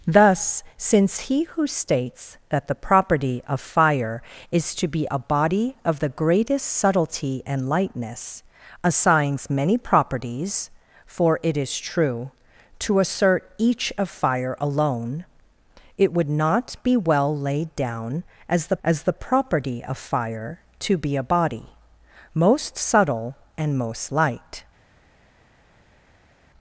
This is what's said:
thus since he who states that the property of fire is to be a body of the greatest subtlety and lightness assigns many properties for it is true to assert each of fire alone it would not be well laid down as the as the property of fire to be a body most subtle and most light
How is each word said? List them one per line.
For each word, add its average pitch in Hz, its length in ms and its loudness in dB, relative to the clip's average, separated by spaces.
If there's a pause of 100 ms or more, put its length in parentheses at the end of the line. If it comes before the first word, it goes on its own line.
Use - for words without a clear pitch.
thus 190 560 4 (140)
since - 440 2
he 277 220 -2
who 320 240 -4
states - 720 -4 (120)
that 143 180 -2
the - 80 -2
property 147 720 2
of 139 140 -4
fire 131 640 2 (280)
is 170 240 0
to - 120 -2
be 151 220 -2
a 139 100 -2
body 165 560 0 (100)
of 156 140 0
the 151 100 -2
greatest 190 560 0
subtlety 160 800 0
and 131 240 -4
lightness 135 720 -4 (400)
assigns 151 680 2
many 143 280 2
properties 135 960 -2 (340)
for 165 380 0
it 160 120 0
is 139 220 -4
true 135 540 -2 (480)
to 196 200 0
assert 190 600 2
each 233 400 0
of 196 100 -2
fire 127 500 -2
alone 143 680 -2 (760)
it 185 160 4
would 160 160 2
not 156 500 0
be 247 160 2
well 151 400 2
laid 143 380 -4
down 120 480 -4 (260)
as 165 160 0
the 190 200 -2
as 165 160 0
the - 120 -2
property 143 720 -2
of 127 120 -6
fire 113 640 -6 (180)
to 190 200 0
be 139 180 -2
a 135 80 -2
body 151 420 0 (680)
most 185 420 2
subtle 135 600 0 (200)
and 151 180 0
most 117 360 -4
light 139 540 -2 (2000)